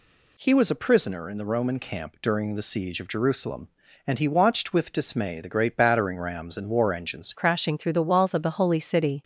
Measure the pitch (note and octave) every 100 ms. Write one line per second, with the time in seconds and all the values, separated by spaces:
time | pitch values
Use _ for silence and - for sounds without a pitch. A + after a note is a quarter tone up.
0 | _ _ _ _ - C4+ A3 D3 - A#3
1 | G#2 F#2 E2 G#2 G#2 A#2 B2 B2+ - F#2+
2 | D#2+ _ A#2 G#2+ G#2+ G#2 - G#2+ F#2 F2
3 | F#2+ G#2+ B2+ C3 A#2 B1 F2 _ _ -
4 | - B2+ D3 D#3+ G#3 - - E3+ - -
5 | - A#2+ G2 E2 F2 G#2+ A2+ - A#2+ A#2
6 | G2 F2+ F2 E2+ E2+ - G2+ A#2 G#2+ F2
7 | E2+ - - - F3 E3+ - D3+ E3+ E3
8 | D#3+ F3+ F#3+ E3 D#3+ - F3+ E3 - F3
9 | D3+ C#3+